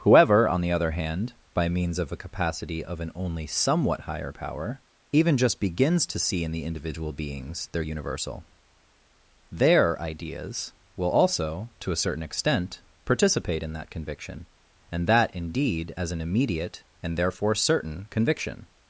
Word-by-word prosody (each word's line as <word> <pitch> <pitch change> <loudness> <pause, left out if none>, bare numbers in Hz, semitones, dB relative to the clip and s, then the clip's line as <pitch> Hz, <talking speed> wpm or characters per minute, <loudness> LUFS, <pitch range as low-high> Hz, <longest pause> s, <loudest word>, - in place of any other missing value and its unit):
Whoever, 110 +2 +9
on 90 0 +1
the 85 0 0
other 85 -2 +1
hand, 85 +8 -3 0.2
by 85 -1 +2
means 85 0 -1
of 85 -6 -3
a - - -5
capacity 80 -1 -4
of 85 0 -8
an 80 -1 -6
only 85 -3 -5
somewhat - - +1
higher - - -6
power, - - -7 0.3
even 160 -1 +6
just 120 -4 +3
begins 130 - +3
to - - -5
see 90 -5 +1
in 80 - -4
the 80 0 -4
individual 80 -1 -6
beings 70 +1 -7
their 85 - -2
universal, 80 -2 -5 1.1
their 85 -2 +5
Ideas, 80 -2 -6 0.2
will 90 -1 -1
also, 110 - +2
to - - -4
a - - -1
certain 80 - 0
extent, 90 +3 -1 0.2
participate 125 - +2
in 80 - -7
that 80 -1 -10
conviction, 80 -2 -9 0.4
and 85 +2 -3
that 115 -3 +6
indeed 85 - -2
as 90 -2 -3
an 85 - -4
immediate, 90 -1 -1 0.2
and 85 0 -4
therefore 100 +4 +1
certain, 100 - +1
conviction. 115 +8 -1
85 Hz, 155 wpm, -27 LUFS, 80-105 Hz, 1.1 s, Whoever